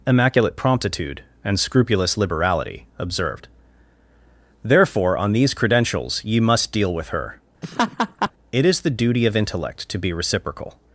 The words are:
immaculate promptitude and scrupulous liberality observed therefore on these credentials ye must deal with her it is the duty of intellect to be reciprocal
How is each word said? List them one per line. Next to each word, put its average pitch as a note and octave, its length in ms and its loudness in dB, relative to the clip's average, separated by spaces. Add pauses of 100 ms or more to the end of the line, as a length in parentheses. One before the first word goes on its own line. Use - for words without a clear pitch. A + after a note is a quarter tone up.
immaculate B2 480 4
promptitude F#2+ 640 -2 (240)
and G2+ 140 0
scrupulous A2 580 2
liberality F2 720 -2 (100)
observed F2 500 -6 (1160)
therefore A2 520 4
on G#2 160 0
these B2 220 2
credentials A2 720 0
ye A2+ 140 0
must A2+ 320 2
deal G2+ 200 0
with E2 180 -6
her C2 300 -8 (1120)
it C3 140 2
is F3+ 160 2
the - 80 -2
duty A#2 380 2
of G#2 80 0
intellect G2 540 -4
to G2+ 100 -6
be F#2 120 -2
reciprocal - 680 -6 (160)